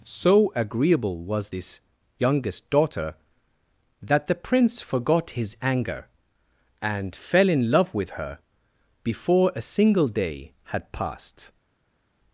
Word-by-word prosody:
So 200 +3 +4
agreeable 115 - +1
was 105 +4 -5
this 95 0 -5 0.4
youngest 125 -6 -1
daughter 145 - +1 0.9
that 145 +2 +1
the 180 - +1
prince 240 +5 +2
forgot 155 +6 0
his 115 -2 -5
anger 130 -2 -2 0.7
and 100 -3 -4
fell 190 +2 +4
in 125 -8 +2
love 185 -1 +4
with 100 -3 -3
her - - -8 0.7
before 180 - +2
a - - -5
single 205 -8 +4
day 75 - -5
had - - -7
passed. - - -8
130 Hz, 115 wpm, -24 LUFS, 105-175 Hz, 0.9 s, So